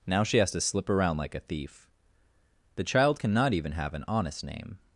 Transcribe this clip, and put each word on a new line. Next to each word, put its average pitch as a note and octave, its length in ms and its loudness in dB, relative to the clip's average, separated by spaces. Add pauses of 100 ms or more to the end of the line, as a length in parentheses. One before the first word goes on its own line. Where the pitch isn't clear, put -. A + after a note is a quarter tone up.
Now F#2+ 180 2
she A2+ 140 2
has G2+ 140 4
to E2+ 100 -4
slip - 280 -2
around F#2 280 4
like D2 180 -6
a D2+ 40 -6
thief. - 500 -10 (840)
The G2 80 -4
child C#3 380 2
cannot A#2+ 340 2
even D2+ 200 -2
have D2 200 -4
an D2 140 -8
honest G2+ 360 -2
name." C#2+ 360 -12 (160)